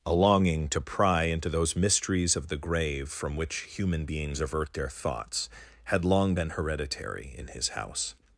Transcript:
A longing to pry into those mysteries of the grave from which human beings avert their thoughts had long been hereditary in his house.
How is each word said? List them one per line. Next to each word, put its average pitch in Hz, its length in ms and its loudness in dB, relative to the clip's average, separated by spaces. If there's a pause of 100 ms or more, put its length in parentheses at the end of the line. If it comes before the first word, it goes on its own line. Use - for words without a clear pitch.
A 82 120 2
longing 90 540 6
to - 120 0
pry 87 440 2
into 82 220 0
those 82 280 0
mysteries 90 600 2
of 76 120 -4
the 80 100 -4
grave 76 520 -2
from 73 280 -4
which - 300 -4 (100)
human 87 260 2
beings 76 380 -4
avert 76 320 -2
their 67 160 -4
thoughts - 580 -4 (360)
had 92 200 2
long 95 320 4
been 82 180 0
hereditary 71 880 -6
in - 120 -12
his - 200 -4
house. - 460 -8 (220)